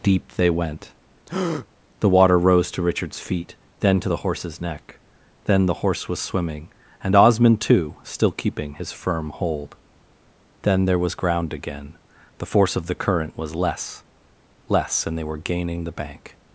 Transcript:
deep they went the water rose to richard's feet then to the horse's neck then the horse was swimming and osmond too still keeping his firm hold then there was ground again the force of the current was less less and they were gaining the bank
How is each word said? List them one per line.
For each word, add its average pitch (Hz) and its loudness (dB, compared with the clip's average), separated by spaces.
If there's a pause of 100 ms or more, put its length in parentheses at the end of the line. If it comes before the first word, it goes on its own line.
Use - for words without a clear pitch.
deep 95 2
they 90 2
went 82 -4 (1040)
the 101 2
water 92 6
rose 90 4
to - -6
richard's 87 -4
feet - -8 (220)
then 98 4
to 98 -4
the 87 -2
horse's 85 -6
neck 82 -10 (460)
then 95 4
the 87 0
horse - -2
was 90 -4
swimming 80 -6 (280)
and 98 0
osmond 113 6
too 87 2
still - 0
keeping 76 -6
his 87 -10
firm 82 -4
hold 76 -6 (840)
then 95 2
there 90 2
was 87 -2
ground 85 -2
again 71 -12 (400)
the - -10
force 101 4
of 85 -2
the 87 -4
current 82 -2
was 78 -8
less - -4 (640)
less - -2
and 82 -4
they 80 -6
were 78 -6
gaining 85 -4
the 82 -8
bank - -12 (180)